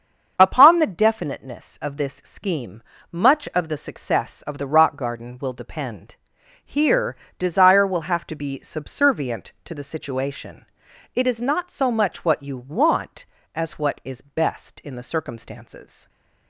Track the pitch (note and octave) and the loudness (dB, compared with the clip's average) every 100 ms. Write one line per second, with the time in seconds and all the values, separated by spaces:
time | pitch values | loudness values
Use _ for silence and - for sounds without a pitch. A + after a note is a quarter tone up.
0 | _ _ _ - F#3+ - D4 F4 C#4+ F3 | _ _ _ 4 4 8 8 8 0 4
1 | G#3+ A3 D3+ B2+ C3 G#2 - - D3 C#3+ | 2 2 -6 -6 -8 -10 -10 -6 -6 -2
2 | C#3 - - - G#3 D#3 A2 A2 _ - | -4 -4 -6 -4 -2 -4 -6 -14 _ -20
3 | _ E3+ A3 D4+ - F3+ D#3+ D3+ - - | _ 2 4 4 0 -4 -2 -4 -4 -6
4 | - D3+ A#2 - - C#3+ C#3 D#3 D#3+ C#3+ | 0 0 0 -6 -8 -6 2 6 4 2
5 | B2+ A#2 A#2+ B2+ C3+ A#2+ A#2 - C3 G2+ | -6 -4 -10 -6 -6 -6 -8 -6 -6 -8
6 | G2 - _ _ _ _ _ C#4+ D4+ D#3+ | -16 -20 _ _ _ _ _ 0 2 2
7 | A2 - - _ F3+ F#3+ F#3 G3 G3 F3+ | 0 -6 -20 _ -2 6 6 6 4 -2
8 | D#3 E3+ - D3+ C#3+ C3+ - D#3 D3 - | -2 -4 -4 -6 -6 -4 -4 -4 -4 2
9 | C#4 F#3 C3 A2+ - _ - D3 C#3 D#3+ | 2 2 -2 -4 -8 _ -10 -8 -6 -6
10 | - C3 C#3 - G2+ E2 _ _ _ - | -4 -2 -2 -6 -12 -16 _ _ _ -20
11 | - - B3+ A3+ B3 D#4+ - - C4 A3 | -6 0 0 0 -2 -2 -4 -2 0 2
12 | G#3 - F3 D3 C#3 C3 C3 E3+ D#4+ E3+ | 0 0 0 0 -2 -10 -6 0 2 2
13 | G2 - - _ _ - E3 - D3 - | -4 -14 -16 _ _ -4 -4 0 -2 -2
14 | - B2+ - - E3 - - - D3 B2 | -10 -10 -8 0 0 0 -12 -10 -12 -8
15 | - E3 - A#2 - A2+ A2+ - - - | -4 -4 -4 -8 -10 -10 -12 -14 -10 -10
16 | - _ _ _ | -10 _ _ _